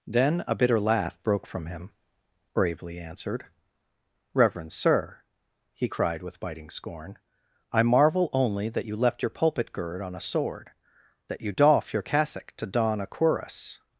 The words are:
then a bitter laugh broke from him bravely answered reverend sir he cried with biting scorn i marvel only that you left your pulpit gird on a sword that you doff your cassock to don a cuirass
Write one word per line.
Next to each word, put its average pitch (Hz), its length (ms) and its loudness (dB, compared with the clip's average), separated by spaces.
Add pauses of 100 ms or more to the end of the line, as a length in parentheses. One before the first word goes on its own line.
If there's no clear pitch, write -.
then 135 400 0
a 117 80 0
bitter 120 240 2
laugh 104 440 0
broke 104 220 0
from 82 220 -8
him 87 240 -10 (600)
bravely 87 460 0
answered 87 460 -8 (880)
reverend 95 400 2
sir 120 480 0 (520)
he - 140 -2
cried 85 360 -2
with 90 160 -12
biting 78 300 -8
scorn 85 480 -10 (540)
i 113 120 4
marvel 151 500 4
only 110 360 0
that 113 160 -4
you 107 100 -4
left 120 280 0
your 117 80 -2
pulpit - 420 -2
gird 87 280 -6
on 92 140 -8
a 90 60 -10
sword 127 500 -2 (580)
that - 140 -8
you 104 100 -4
doff 143 440 4
your 104 80 0
cassock - 560 -2
to - 80 -6
don 110 340 0
a 98 80 -6
cuirass - 720 -2 (200)